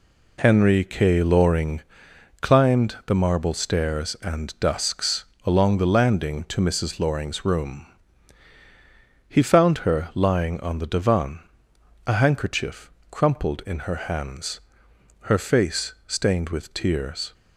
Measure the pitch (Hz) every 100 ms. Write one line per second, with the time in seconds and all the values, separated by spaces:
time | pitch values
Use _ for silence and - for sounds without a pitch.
0 | _ _ _ - 120 110 101 98 92 -
1 | 98 87 85 87 87 82 78 78 - -
2 | - - _ _ - 135 135 123 113 -
3 | - 95 90 87 85 80 - 85 80 76
4 | 76 - 98 78 76 - 85 - - -
5 | - - - _ - 92 98 98 90 107
6 | 123 95 76 76 80 - 90 - 85 -
7 | 82 76 76 - 98 87 69 71 76 _
8 | _ _ _ _ _ - - - _ _
9 | _ _ _ - 135 170 175 156 - 80
10 | 80 92 95 90 82 85 85 82 80 90
11 | 104 110 69 78 _ _ _ _ _ _
12 | - 107 139 143 - - - - - _
13 | _ - 151 139 80 71 - 80 - 85
14 | - 80 69 69 - - _ _ _ _
15 | _ _ - 101 - 131 87 - - -
16 | _ - 107 90 80 78 - - 95 76
17 | 67 73 - _ _